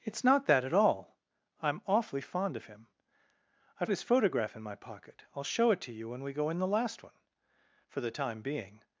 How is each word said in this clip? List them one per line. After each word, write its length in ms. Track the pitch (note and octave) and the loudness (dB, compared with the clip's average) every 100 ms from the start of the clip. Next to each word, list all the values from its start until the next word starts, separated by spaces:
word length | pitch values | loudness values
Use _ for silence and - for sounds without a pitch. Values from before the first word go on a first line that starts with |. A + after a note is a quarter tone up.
"It's 200 | - - | -8 0
not 240 | B3 C#4 C#4 | 4 4 6
that 180 | C3+ | 4
at 80 | C3 | 6
all. 460 | F3 G#3 G2 G2 _ _ _ _ _ | 4 4 2 -6 _ _ _ _ _
I'm 200 | D3+ D3+ | -2 -2
awfully 360 | - G#3 A3 C#3 | 0 0 0 -6
fond 340 | - F#3 G3 | -4 -4 -2
of 100 | C#3 | -4
him. 220 | - G#2+ A2+ _ _ _ _ _ _ _ _ - | -10 -20 -20 _ _ _ _ _ _ _ _ -6
I've 120 | F3+ | -2
his 120 | G3 | -2
photograph 540 | - B3+ G#3 C3+ G#2+ A2 | 2 4 4 2 -2 -4
in 60 | |
my 120 | G#2+ | -10
pocket 500 | G2+ - G2+ - - - | -10 -12 -14 -14 -20 -12
I'll 100 | C#3 | -10
show 260 | C#3 - A#3 | -6 2 2
it 100 | G3+ | 2
to 100 | - | -4
you 160 | A2 A2+ | -8 -8
when 140 | B2 | -6
we 100 | C#3 | -6
go 180 | C#3+ D3+ | -2 -2
in 80 | E3+ | 0
the 80 | F#3 | 0
last 360 | G#3 A#3+ - | 0 -2 -6
one 100 | - _ _ _ _ _ _ _ _ | -18 _ _ _ _ _ _ _ _
for 140 | - | -6
the 100 | A#2+ | -4
time 320 | A#2 C3+ A2 | -4 -4 -4
being. 400 | A2+ D3 G2 G#2+ _ _ | -6 -6 -8 -16 _ _